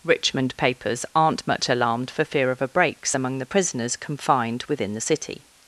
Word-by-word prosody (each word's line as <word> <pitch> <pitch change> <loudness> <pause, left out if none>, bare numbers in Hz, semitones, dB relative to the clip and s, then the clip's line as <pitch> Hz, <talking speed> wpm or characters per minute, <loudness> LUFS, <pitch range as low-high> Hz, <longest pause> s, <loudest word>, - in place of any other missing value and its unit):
Richmond 135 - +1
papers 125 -3 -1
aren't 160 0 +3
much - - 0
alarmed 120 0 +1
for 155 - -1
fear 140 -4 +1
of 130 0 -3
a 135 - +1
breaks 160 0 +2
among 130 -1 -2
the 130 - -5
prisoners 125 -8 0
confined 125 -4 -1
within 120 -9 -3
the 110 - -7
city. 155 +5 -3
130 Hz, 180 wpm, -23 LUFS, 125-150 Hz, -, aren't